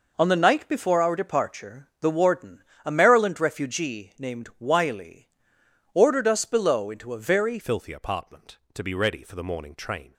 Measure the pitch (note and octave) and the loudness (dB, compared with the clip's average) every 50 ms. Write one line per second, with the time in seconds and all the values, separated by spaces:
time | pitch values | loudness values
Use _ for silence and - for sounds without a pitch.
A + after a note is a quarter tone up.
0 | _ _ _ - E3 F3+ F#3 E3+ E3+ F#3+ C#4 D#4 - _ D4+ - - F#3 F3+ E3+ | _ _ _ 0 2 2 4 4 4 4 4 2 -2 _ -6 -4 0 0 2 2
1 | E3+ E3+ E3+ F3+ F#3+ - - C#3+ A2 - - - - G2+ A2 C3 C#3 _ _ _ | 2 2 0 -2 -6 -2 0 -2 -2 -2 -8 -16 -16 -16 -18 -20 -20 _ _ _
2 | - D#3+ D#3+ D#3+ F#3 F#3 F3 - - G2 F2 - _ _ _ _ _ D3+ D3 D#3 | -2 -2 2 4 2 2 2 0 -6 -20 -20 -20 _ _ _ _ _ -4 2 6
3 | F3+ A#3 B3 A#3 G#3+ G3+ E3 - D#3+ D3 - - C#3+ C3 A#2 - E3+ C#3 A2+ G#2+ | 6 8 8 6 4 0 -2 -2 -2 -2 -2 -4 -6 -6 -4 -6 -6 -6 -8 -10
4 | G2 F#2 _ - C3+ B2+ B2 A#2+ A2+ - _ _ A#2 B2+ D#3 F3 E3+ D3+ A2+ G2 | -14 -18 _ -12 -10 -10 -10 -10 -14 -16 _ _ 0 2 2 2 2 0 -4 -8
5 | F2 E2 E2+ - _ _ _ _ _ _ _ _ _ _ _ _ _ _ _ E3+ | -12 -16 -20 -20 _ _ _ _ _ _ _ _ _ _ _ _ _ _ _ 6
6 | G#3+ D4 C4+ C#4 A3 A3 A3 G#3+ - _ - A3+ G3 E3+ C3+ A2+ G2+ G#2 A2 G#2+ | 6 6 6 2 0 0 0 0 -2 _ -2 0 2 2 0 0 -2 -6 -10 -12
7 | - A#2+ B2 A2 A2 C#3+ F3+ G3+ G#3 A3+ A#3+ G#3+ - - A#2 G2 - - D2+ C#2+ | -10 -12 -12 -8 -2 0 0 2 0 -2 -6 -8 -4 -4 -4 -4 -4 -12 -16 -12
8 | - - G2 E2+ - _ C#2+ C#2+ _ - - _ _ _ _ - F#2 F#2 F#2 F#2 | -6 -6 -6 -6 -6 _ -20 -20 _ -20 -20 _ _ _ _ -10 -8 -6 -2 -2
9 | G#2 A2 - - - - - F2 F2 F#2 F2 E2 D2+ C#2+ C#2+ - - - G#2 E2 | -2 -2 -2 -6 -16 -14 -12 -10 -6 -6 -6 -8 -8 -14 -16 -14 -10 -8 -8 -10
10 | C#2 - _ | -10 -18 _